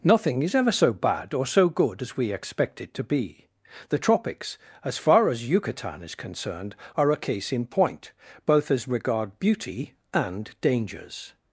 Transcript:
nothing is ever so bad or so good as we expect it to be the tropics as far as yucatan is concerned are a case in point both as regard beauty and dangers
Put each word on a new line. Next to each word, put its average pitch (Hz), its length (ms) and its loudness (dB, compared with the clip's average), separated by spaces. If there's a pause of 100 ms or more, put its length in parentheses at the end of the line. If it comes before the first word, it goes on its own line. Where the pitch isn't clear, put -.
nothing 165 380 4
is 175 140 -2
ever 254 160 2
so 131 220 4
bad 98 400 -2
or 135 120 -2
so 185 240 4
good 127 340 -2
as 123 140 -10
we 117 160 0
expect - 500 -4
it 117 140 -12
to 131 80 -6
be 113 440 -4 (420)
the 143 100 0
tropics - 580 0 (280)
as 131 120 -4
far 185 320 4
as 117 200 -4
yucatan 101 540 -2
is 82 120 -14
concerned 98 640 -10 (180)
are 147 160 2
a 147 60 2
case 104 340 -4
in 120 160 -2
point - 460 0 (320)
both 151 260 4
as 131 160 0
regard 113 540 -2
beauty 151 540 -2 (180)
and 107 480 -2
dangers 113 720 -2 (200)